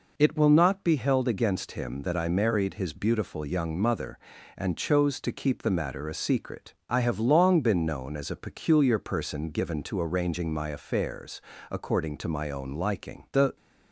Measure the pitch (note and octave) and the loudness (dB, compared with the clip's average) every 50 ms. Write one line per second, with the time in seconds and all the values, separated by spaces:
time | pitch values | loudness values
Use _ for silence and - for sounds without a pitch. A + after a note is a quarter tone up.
0 | _ _ _ _ D3 D3 - D#3 D3+ D3+ D3 D#3+ E3+ F#3 G3 - _ F3 D#3 B2+ | _ _ _ _ 2 2 4 4 6 6 8 8 8 6 2 0 _ 0 0 2
1 | G#2+ C#3 C3+ C3 B2 B2 G#2+ G#2 A#2+ G#2 F#2+ F2+ - - - E2 C#2 B1 B1 C#2 | 2 2 2 2 2 0 2 2 2 2 2 0 -4 -8 -6 -6 -6 -4 -6 -4
2 | C2+ F2+ E2 E2+ E2 E2+ F2 F#2+ G#2+ A2+ A#2 G#2 G2 G2 - - G2+ E2 C#2+ - | -4 -2 -2 0 0 2 2 2 2 2 2 2 0 0 -2 -2 -4 -4 -4 -2
3 | G2 A2 A#2 G#2+ F#2+ - - D#2 D2+ D2 E2+ F2 E2 E2 D#2+ F2 G#2 A#2+ A#2+ F#2+ | 0 0 2 0 -2 -4 -6 -6 -4 -2 -2 -2 0 -2 0 0 0 0 0 -2
4 | C#2 A#1 A#1 _ - - - - - - - - F#2+ F#2+ E2+ - - - D3+ D3 | -4 -10 -10 _ -20 -20 -20 -20 -20 -20 -10 -4 -2 -2 -2 -2 0 2 2 4
5 | D3 D3 C3 - - A#2+ A2+ - - C#3 A#2+ - - A2+ F#2+ E2+ D#2 C2+ B1+ C#2 | 4 2 -2 -2 -6 -6 -6 -2 -2 -2 -2 0 0 0 0 0 -2 -4 -6 -6
6 | D2 D#2 D#2 - - - C3+ A#2 - - - - _ - _ _ _ - A#2 B2+ | -6 -6 -6 -6 -2 -2 -2 -2 -2 -8 -14 -14 _ -20 _ _ _ -2 -2 0
7 | A#2+ B2 G#2 F#2+ A2 B2 D3 E3 F3+ F#3 F#3 E3 A2+ A#2 G2 E2+ E2 D#2+ D2+ C2 | 0 0 0 0 2 4 4 6 6 6 4 4 4 4 2 2 2 0 -2 -4
8 | C2 C2+ D2+ D2 C#2+ - F2 - - G2+ - - - - D#3+ D3+ C#3+ B2+ A#2 G#2 | -6 -6 -8 -8 -6 -8 -8 -8 -8 -12 -12 -6 0 2 4 4 6 4 2 0
9 | _ - G2 E2 D2+ - - D2 D#2+ E2 D#2 G#2+ F#2+ D#2 E2 D2 D2 - A2 F#2 | _ -2 -4 -4 -2 -4 -4 -4 -4 -4 -2 -4 -2 -2 -2 -4 -4 -4 -2 -2
10 | E2+ D#2 E2+ F2+ F2 F2 D#2 F2+ E2+ D#2+ D#2 D#2 D2+ D2+ D2 C#2+ - - B2+ G#2+ | -2 0 0 0 0 0 -2 -2 -2 -2 -2 -2 -4 -4 -6 -8 -6 -4 -2 -2
11 | F2+ C2 A1 G1+ - - - - - - - - - - - F#2+ - - A#2+ F#2 | -2 -2 -6 -10 -12 -14 -16 -18 -18 -18 -20 -20 -12 -10 -10 -10 -4 -2 -2 0
12 | D#2 D#2 D2 - - F2 D#2 D2 D2+ D2 C#2+ C#2 C2+ C2+ C#2 D#2 F2+ G#2 G#2 - | 0 -2 -6 -4 -4 -4 -2 -2 -2 -4 -6 -6 -6 -6 -4 -2 -2 -2 -4 -4
13 | - - - - - _ - C3+ C#3 C3 - _ _ _ _ _ _ _ | -8 -14 -14 -14 -18 _ 2 2 2 2 0 _ _ _ _ _ _ _